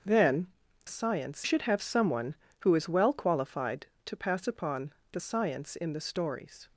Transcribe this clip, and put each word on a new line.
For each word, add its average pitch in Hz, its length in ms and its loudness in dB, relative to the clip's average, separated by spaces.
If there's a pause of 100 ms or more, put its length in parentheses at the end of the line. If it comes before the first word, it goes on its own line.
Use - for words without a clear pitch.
Then, 180 420 4 (380)
science 151 580 -4
should 320 200 0
have 208 200 2
someone 147 540 0 (240)
who 180 140 6
is 156 140 2
well 185 260 4
qualified 139 720 -2 (200)
to - 100 -8
pass 185 300 -2
upon 147 460 -4 (200)
the 170 80 -6
science 160 580 -4
in 165 180 -4
the 151 80 -6
stories. - 760 -6